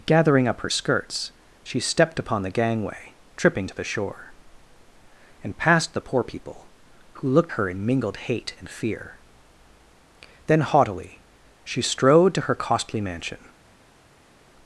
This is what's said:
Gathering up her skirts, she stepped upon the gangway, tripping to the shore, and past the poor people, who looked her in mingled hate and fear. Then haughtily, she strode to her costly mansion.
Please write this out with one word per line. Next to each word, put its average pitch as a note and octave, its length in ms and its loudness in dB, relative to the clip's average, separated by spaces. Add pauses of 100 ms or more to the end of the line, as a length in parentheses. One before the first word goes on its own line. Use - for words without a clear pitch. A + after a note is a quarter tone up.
Gathering D#3 420 6
up G#2+ 140 -2
her F#2+ 80 -6
skirts, - 640 -4 (320)
she - 160 -6
stepped - 380 2
upon A2 260 -2
the F#2+ 80 -4
gangway, A2+ 640 -2 (200)
tripping G2+ 340 0
to - 80 -10
the F#2 100 -8
shore, - 500 -8 (1080)
and G2+ 140 -10
past D#3+ 360 2
the - 80 -4
poor B2 220 -2
people, - 460 -12 (440)
who - 160 -6
looked D#3+ 240 2
her G2 180 -2
in F#2+ 160 -6
mingled A#2 320 -2
hate - 420 -6
and E2+ 100 -16
fear. - 500 -8 (1300)
Then D#3 140 4
haughtily, A2 600 0 (420)
she - 180 -6
strode E3 540 4
to D#3 60 0
her B2 140 -2
costly - 460 -4
mansion. F2+ 460 -10 (1200)